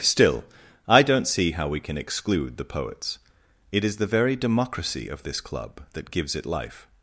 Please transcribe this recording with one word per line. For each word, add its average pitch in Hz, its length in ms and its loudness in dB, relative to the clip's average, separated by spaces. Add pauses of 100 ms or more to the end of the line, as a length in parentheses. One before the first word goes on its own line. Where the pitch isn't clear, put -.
Still, 76 420 4 (440)
I 127 160 10
don't 135 240 2
see 87 240 2
how 80 160 -4
we 76 120 -2
can 73 180 -6
exclude 71 600 -2
the 67 80 -8
poets. - 520 -8 (540)
It 101 120 0
is 107 140 0
the 104 100 0
very 117 280 2
democracy 117 760 -2
of 69 160 -10
this 69 180 -8
club 57 400 -10 (120)
that - 180 -10
gives 78 240 -4
it 76 120 -6
life. 67 420 -8 (140)